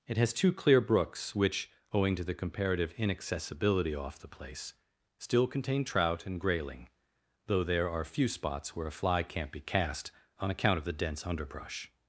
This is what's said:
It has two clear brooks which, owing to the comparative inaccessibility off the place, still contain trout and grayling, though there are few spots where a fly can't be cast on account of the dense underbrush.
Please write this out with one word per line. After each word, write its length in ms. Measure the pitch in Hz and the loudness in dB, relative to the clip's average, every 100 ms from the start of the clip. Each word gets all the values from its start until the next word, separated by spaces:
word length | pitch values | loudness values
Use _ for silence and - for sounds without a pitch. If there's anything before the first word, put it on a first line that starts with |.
| - | -2
It 100 | 110 | 2
has 160 | 117 | 2
two 180 | - 185 | 4 2
clear 300 | 180 - 131 | 4 6 6
brooks 540 | 110 107 82 - - | 6 4 4 -4 -6
which, 360 | 104 98 - - _ _ | 2 2 2 -8 _ _
owing 220 | 104 98 | 0 2
to 80 | 90 | 0
the 100 | 87 | -2
comparative 600 | 90 92 - 98 90 85 - | -4 -4 -2 0 0 -2 -2
inaccessibility 960 | 107 92 - 85 - 78 101 95 82 | -2 -2 -4 -4 -4 0 2 2 0
off 240 | 73 69 - | -2 -6 -10
the 80 | 73 | -18
place, 460 | - 69 65 - _ _ _ _ _ | -14 -12 -12 -14 _ _ _ _ _
still 280 | - 123 127 | 0 2 2
contain 360 | 139 135 135 | -2 -2 -2
trout 420 | 139 95 85 85 | 0 2 2 0
and 140 | 98 90 | -4 -2
grayling, 500 | 95 85 69 64 62 _ _ _ _ _ - | 0 0 -2 -10 -14 _ _ _ _ _ 0
though 160 | 95 | 0
there 260 | 87 87 87 | 2 0 0
are 140 | 82 | -2
few 240 | 78 - 127 | -4 -2 -2
spots 480 | - 78 71 - | 0 -4 -4 -8
where 120 | - 78 | -6 -6
a 40 | |
fly 320 | - 95 87 | -2 2 2
can't 280 | 85 82 73 | 0 -4 -6
be 100 | 76 | -8
cast 500 | - 101 80 71 - _ _ _ | -2 0 0 -4 -10 _ _ _
on 100 | 98 | -4
account 280 | 95 110 85 | 2 2 2
of 80 | 80 | 0
the 80 | |
dense 340 | 80 82 78 87 | -2 -4 -4 -4
underbrush. 640 | 85 73 - - - - _ | -4 -6 -10 -10 -12 -14 _